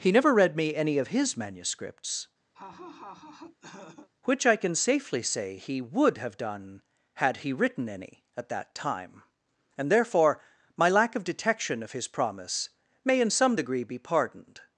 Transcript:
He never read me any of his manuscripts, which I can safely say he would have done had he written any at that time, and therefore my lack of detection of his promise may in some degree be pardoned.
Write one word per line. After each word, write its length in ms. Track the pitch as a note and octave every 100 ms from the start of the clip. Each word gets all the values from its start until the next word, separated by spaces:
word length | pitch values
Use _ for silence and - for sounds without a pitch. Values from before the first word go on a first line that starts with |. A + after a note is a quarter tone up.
He 100 | F#3+
never 220 | G#3 D4
read 220 | A3+ F3+
me 180 | D#3 D#3
any 240 | D3+ D#3 C#3+
of 120 | B2
his 280 | D#3+ F3+ A#2+
manuscripts, 880 | G#2 F#2 F2+ - F#2+ - - - - _ _ _ F#4+ - F4 C#4+ G3+ F3+ D4+ - E4 _ - G3 E3+ - - _
which 200 | - C4+
I 120 | B3 G#3+
can 180 | F3+
safely 480 | D#3+ - C#4 - B2+
say 320 | A2+ A#2+ G2
he 260 | F#2+ - C3+
would 360 | A#2+ F#3 C#4+ C3+
have 200 | A#2+ G#2
done 440 | G#2+ G#2 G2 G2 _ _ _
had 220 | - C#3 B2
he 160 | C#3
written 360 | C3 B3 - A2+
any 360 | G2 - _ _ -
at 120 | -
that 260 | G#2 -
time, 480 | - D3 G2 F2+ G2+ _ _ _ _ _ -
and 120 | C#3+
therefore 520 | G#3+ A#3 F3 D#3 B2+ _ _ _ -
my 120 | E3+
lack 260 | G3 A#3
of 80 | A#3
detection 580 | F3+ D#3+ A3 A3 - A#2+
of 120 | A2
his 160 | C3 -
promise 600 | - A#2+ G2 F2+ - - _ _ _
may 160 | C4 C4
in 100 | A3+
some 240 | - C4
degree 300 | G#3+ B2 B2+
be 160 | G#2+ B2
pardoned. 600 | - E3 A#2 F#2+ - - _